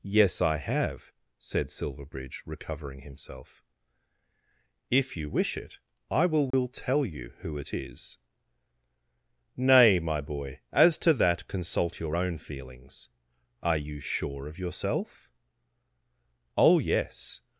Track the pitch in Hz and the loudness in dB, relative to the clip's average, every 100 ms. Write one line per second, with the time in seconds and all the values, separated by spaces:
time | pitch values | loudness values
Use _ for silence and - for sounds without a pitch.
0 | 101 104 101 - 82 76 71 139 101 67 | 2 4 6 4 2 2 -2 -2 -2 -6
1 | - _ _ _ - 90 69 - 78 69 | -14 _ _ _ -4 -2 -2 -2 -4 -6
2 | 69 69 65 - - 78 - 73 73 67 | -8 -8 -8 -10 -10 -8 -6 -6 -6 -10
3 | 67 67 - 65 - - _ _ _ _ | -12 -12 -10 -12 -14 -20 _ _ _ _
4 | _ _ _ _ _ _ _ _ _ 131 | _ _ _ _ _ _ _ _ _ 0
5 | 139 87 73 123 202 - - - _ _ | 0 -6 -2 -2 -2 -4 -10 -18 _ _
6 | _ 107 175 156 135 131 127 - - 143 | _ 0 2 2 2 0 0 -6 -2 0
7 | 120 73 58 - 87 73 71 85 67 64 | 0 -4 -10 -8 -6 -4 -4 -6 -6 -10
8 | - - _ _ _ _ _ _ _ _ | -14 -14 _ _ _ _ _ _ _ _
9 | _ _ _ _ _ - 131 131 117 92 | _ _ _ _ _ -2 6 8 8 6
10 | 80 76 71 71 69 67 _ - 170 - | 2 -2 -2 -6 -6 -10 _ 4 4 6
11 | 170 135 90 87 - 95 85 - 85 - | 2 4 2 2 -4 -4 0 0 0 -2
12 | 80 82 92 80 - 67 64 62 65 - | -2 0 0 -4 -6 -8 -8 -14 -12 -12
13 | - _ _ _ _ _ 85 80 73 73 | -14 _ _ _ _ _ -2 0 -2 -6
14 | - - 76 69 71 78 90 - 98 139 | -6 -4 -4 -4 -8 -6 -6 -2 -2 -2
15 | 214 - - _ _ _ _ _ _ _ | -4 -14 -20 _ _ _ _ _ _ _
16 | _ _ _ _ _ - 135 175 87 92 | _ _ _ _ _ 4 6 6 4 0
17 | - - - - _ | 0 -6 -6 -6 _